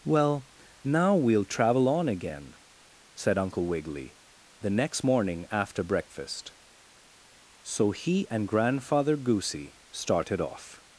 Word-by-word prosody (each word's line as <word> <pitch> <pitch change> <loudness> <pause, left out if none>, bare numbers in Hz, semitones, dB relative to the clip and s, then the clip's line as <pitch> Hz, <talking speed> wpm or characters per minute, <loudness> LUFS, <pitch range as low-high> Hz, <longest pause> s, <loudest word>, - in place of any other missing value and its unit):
"Well, 145 -3 +2 0.4
now 165 +8 +4
we'll 115 - +4
travel 120 +4 +3
on 155 +5 +2
again," 70 -8 -7 0.6
said 100 - 0
Uncle 95 -2 -1
Wiggily, 75 -6 -6 0.5
the 100 - -2
next 135 +8 0
morning 95 -10 +1
after 100 -2 -1
breakfast. - - -5 1.1
So 105 -2 +1
he 175 - -1
and 110 -3 -2
Grandfather 135 +7 +2
Goosey 105 - -2 0.2
started - - -1
off. - - -7
115 Hz, 115 wpm, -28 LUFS, 95-145 Hz, 1.1 s, now